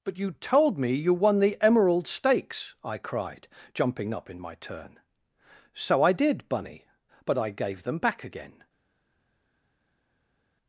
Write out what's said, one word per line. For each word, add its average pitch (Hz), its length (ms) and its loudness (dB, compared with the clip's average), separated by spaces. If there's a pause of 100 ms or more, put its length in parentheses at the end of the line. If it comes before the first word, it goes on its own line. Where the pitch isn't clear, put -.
"But 175 140 -6
you 196 140 -4
told 262 480 2
me 123 160 2
you 160 180 2
won 202 260 4
the 202 220 2
Emerald 196 460 4
Stakes!" - 680 -2 (100)
I 110 140 -6
cried, 98 500 -6 (260)
jumping 123 400 -2
up - 160 -10
in 90 100 -14
my 85 140 -12
turn. - 460 -14 (760)
"So 139 280 0
I 180 120 6
did, 240 340 0
Bunny, 92 380 -6 (400)
but 143 100 0
I 110 140 -2
gave 98 320 -6
them 143 160 -6
back - 260 -4
again." - 400 -16 (2000)